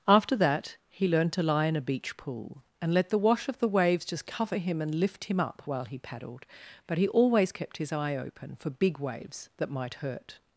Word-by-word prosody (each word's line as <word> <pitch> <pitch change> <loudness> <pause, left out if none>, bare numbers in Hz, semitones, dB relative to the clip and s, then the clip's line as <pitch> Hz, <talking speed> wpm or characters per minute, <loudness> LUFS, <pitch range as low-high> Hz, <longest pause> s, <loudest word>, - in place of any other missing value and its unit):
After 210 +6 +8
that, 155 -7 +2
he 190 0 0
learned 165 -1 +3
to 180 - 0
lie 155 -1 +3
in 160 0 +1
a 155 - -1
beach 130 -1 -4
pool 130 0 -10 0.2
and 165 0 0
let 180 0 +3
the 215 - +3
wash 225 +3 +3
of 270 - -5
the 235 - +3
waves 175 -5 +3
just 170 -5 -6
cover 225 -5 -3
him 175 -4 -2
and 155 0 -2
lift 190 +3 -1
him 200 -3 -1
up 175 - -2
while 135 -3 -4
he 135 +1 -10
paddled, 125 +1 -12 0.4
but 165 - -2
he 195 +2 +4
always 230 -5 +5
kept 210 - -9
his 155 -2 -5
eye 150 -2 -1
open 130 - -10
for 155 - -6
big 155 +3 +1
waves 130 -5 -8
that - - -3
might 130 -3 -6
hurt. 135 -5 -9
165 Hz, 225 wpm, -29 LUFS, 140-195 Hz, 0.4 s, After